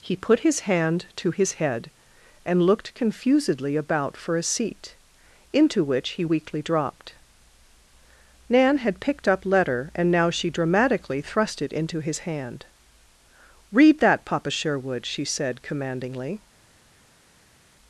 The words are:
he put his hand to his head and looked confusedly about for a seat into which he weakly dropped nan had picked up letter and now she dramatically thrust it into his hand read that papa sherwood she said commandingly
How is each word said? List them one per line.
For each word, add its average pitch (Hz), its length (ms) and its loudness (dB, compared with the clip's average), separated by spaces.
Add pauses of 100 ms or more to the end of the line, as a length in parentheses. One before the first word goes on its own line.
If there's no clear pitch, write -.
he 185 120 -4
put 220 240 2
his 311 220 0
hand 170 440 0 (120)
to - 120 -2
his 190 240 -2
head 131 380 -4 (520)
and 175 200 2
looked 196 320 2
confusedly 202 800 0
about 147 420 -2
for - 180 -4
a 170 60 0
seat - 540 -6 (580)
into 262 300 4
which 135 340 -2
he 175 80 -2
weakly 160 380 -2
dropped 156 540 -4 (1300)
nan 262 300 4
had 233 240 -2
picked - 260 -2
up 190 180 0
letter 165 480 2
and 175 160 2
now 170 200 4
she 170 200 -4
dramatically 170 720 0
thrust - 400 -4
it 139 120 -6
into 160 260 -4
his 151 200 -6
hand 156 460 -8 (1080)
read 302 260 8
that 185 240 4
papa 147 280 -4
sherwood 135 540 -4
she - 200 -6
said 127 380 -4
commandingly 131 800 -6 (1500)